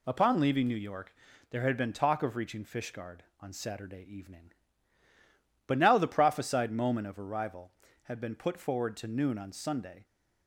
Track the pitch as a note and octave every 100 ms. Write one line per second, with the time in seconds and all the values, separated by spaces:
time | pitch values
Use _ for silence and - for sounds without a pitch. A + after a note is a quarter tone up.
0 | - B2+ G#3+ B3+ C#3+ C3+ B2 A2+ G2+ F#2+
1 | - _ - - _ A#2+ C3 B2 A#2+ G#2+
2 | D3 D3 C3+ A#2 A2 A2 G#2 A#2+ - -
3 | F2+ F2 _ _ G2 F2+ A#2 G2 G2 F#2
4 | G2 G2+ F#2 F2 E2+ _ _ _ _ _
5 | _ _ _ _ _ _ - C3 F#3 A#3
6 | D#3+ - D3+ C#3+ C3 C3 A2+ A2+ B2 A#2
7 | G2+ G2 G2 A2 A2 F#2 F2+ _ - _
8 | - A#2 A2+ A2 F3 F3 - B2+ A#2 G#2+
9 | A2+ A#2 C#3+ G#2+ G2 - - C#3+ F#2 F2+
10 | _ _ _ _